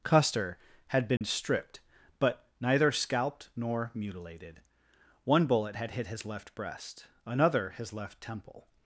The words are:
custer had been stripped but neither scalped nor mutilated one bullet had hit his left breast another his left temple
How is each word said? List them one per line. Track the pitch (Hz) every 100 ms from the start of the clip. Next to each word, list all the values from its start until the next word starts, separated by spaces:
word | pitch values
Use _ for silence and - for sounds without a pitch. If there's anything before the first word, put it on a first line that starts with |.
custer | - 160 143 117 92 87 - - _
had | 135 110
been | 127
stripped | 104 - - 113 - - _ _ _ _
but | 131 - _ _
neither | 123 139 151
scalped | 139 - 127 135 - -
nor | - 117 117 117
mutilated | 113 104 92 85 85 82 82 _ _ _ _ _ _
one | - 156
bullet | 151 117 107
had | 101 113
hit | 131 98
his | 110
left | 107 104 -
breast | - 92 - - - - _
another | - 123 165 139 92
his | - 110
left | 107 101 -
temple | - 110 - - _ _